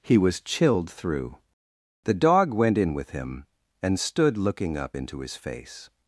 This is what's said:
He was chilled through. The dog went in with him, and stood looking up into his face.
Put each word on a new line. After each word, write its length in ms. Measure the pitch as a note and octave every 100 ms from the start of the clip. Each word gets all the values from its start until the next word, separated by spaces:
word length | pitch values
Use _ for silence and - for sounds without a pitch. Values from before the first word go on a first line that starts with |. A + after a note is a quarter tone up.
He 140 | - A2+
was 240 | F#2 F2+
chilled 480 | - - D#3+ G2+ E2+
through. 480 | - - D2 B1 C2 _ _ _ _ _ _
The 120 | -
dog 380 | G2 D#3 F#3 F3+
went 240 | A2 A2+ G#2+
in 160 | F2
with 180 | C#2+ C#2
him, 340 | C#2+ B1+ C2 - _ _ _
and 160 | F#2+ F#2+
stood 380 | - - D3+ G#2+
looking 380 | G2 - F2+
up 220 | D2+ C2+
into 240 | C#2 C2 C#2
his 160 | B1
face. 540 | - C2+ A#1+ A#1+ - - _